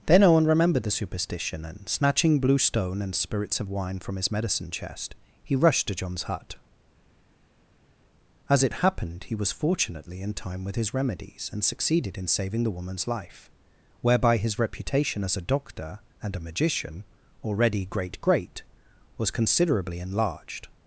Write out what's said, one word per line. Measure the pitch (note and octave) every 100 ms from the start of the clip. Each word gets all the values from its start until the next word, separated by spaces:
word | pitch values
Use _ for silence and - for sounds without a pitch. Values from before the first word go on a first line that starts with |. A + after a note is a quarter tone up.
| -
Then | G3
Owen | F#3+ D#3+
remembered | D#3 D#3+ F3 D#3+
the | G#2+
superstition, | - F#2+ F2+ - F2+ - D#2+
and | D#2+ D#2+ G2
snatching | - C#3+ - E3 D3+
blue | B2+ C#3
stone | - A2+ F#2 F#2+
and | G2
spirits | - - G#2+ G#2 -
of | G2
wine | G2 F#2 F#2+
from | -
his | F#2+ -
medicine | G#2+ A2+ - E2+
chest, | - - - - - _ _
he | -
rushed | C3 D#3+ C#3+ -
to |
John's | F#2+ F2+ F2+
hut. | - F2+ - - _ _ _ _ _ _ _ _ _ _ _ _ _ _ _ _ _ _ _
As | C#3
it | B2+
happened, | - F#3 - E2+ F2
he | -
was | G#2+ G#2
fortunately | - D3+ F3+ - E2 - F#2
in | G2+
time | G#2 F#2 F#2
with | F#2+
his | A2 A2
remedies | C3 C3+ F2 E2 - -
and | -
succeeded | - - - E3 A#2 F#2+
in | F2+
saving | - F#2+ A2
the | A#2
woman's | F2+ F2+ F#2 -
life, | A#2 F2+ - - _ _ _ _ _
whereby | A#2+ A#2+ A#2+ A#2
his | A2+ G#2+
reputation | A#2 - - C#3 D3 G#2
as | F#2+ -
a |
doctor | F2+ C#3 - - D#2+ F#2 - _
and | G#2
a | F#2
magician, | E2 D#2+ D#3+ - - D#2+ - _ _ -
already | A2 G2+ A#2 G#2
great | F#2+ G#2 F#2 -
great, | - D3 F2+ - - - _ _ _ -
was | A2
considerably | - A2+ - F3 A2 F2 F2
enlarged. | F2+ G2 G#2+ D#2 - - - _